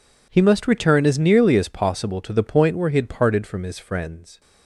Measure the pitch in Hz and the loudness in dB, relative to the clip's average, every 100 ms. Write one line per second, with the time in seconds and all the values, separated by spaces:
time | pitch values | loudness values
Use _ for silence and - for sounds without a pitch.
0 | _ _ _ 180 196 208 - 240 160 147 | _ _ _ 0 2 0 0 0 2 2
1 | 147 135 160 214 226 113 90 - 95 92 | 2 0 2 4 4 2 0 -4 -4 -2
2 | 107 95 - 110 107 151 160 175 175 143 | -6 -8 -4 -4 0 2 0 0 -2 -2
3 | 120 - 120 104 104 98 90 - - 92 | -4 -2 0 0 -4 -10 -10 -12 -8 -8
4 | 82 82 85 - _ _ | -8 -14 -20 -20 _ _